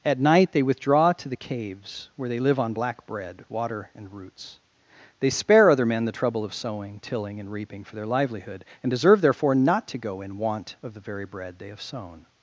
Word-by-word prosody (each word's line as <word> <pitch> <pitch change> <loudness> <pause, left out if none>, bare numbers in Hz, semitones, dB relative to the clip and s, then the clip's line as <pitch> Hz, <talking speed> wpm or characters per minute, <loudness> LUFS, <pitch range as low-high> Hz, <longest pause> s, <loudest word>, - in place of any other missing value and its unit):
At 140 -3 0
night 165 +6 +5
they 145 - +2
withdraw 140 +5 +3
to 160 -5 -13
the 125 - -6
caves, 100 -6 -10
where 130 -3 -7
they 120 0 -4
live 135 +2 +2
on 115 -4 -2
black 120 +2 -5
bread, - - -11
water, 115 -2 -6
and 100 -2 -19
roots. 95 -2 -17 0.6
They 135 - +2
spare 210 +10 +7
other 130 -4 +4
men 115 0 0
the 110 - -4
trouble 115 -4 -2
of 100 - -11
sowing, 105 -3 -9
tilling, 105 -4 -7
and 100 0 -13
reaping 105 -1 -11
for 110 - -18
their 105 - -8
livelihood, 110 -6 -4 0.2
and - - -2
deserve, 170 - +6
therefore, 145 -3 +2
not 170 - +2
to - - -7
go 105 -6 -8
in 100 0 -12
want 110 -2 -5
of 125 -4 -12
the 105 - -18
very 100 0 -10
bread 95 -2 -13
they - - -15
have 100 0 -16
sown." 95 - -13
115 Hz, 215 wpm, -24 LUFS, 100-135 Hz, 0.6 s, spare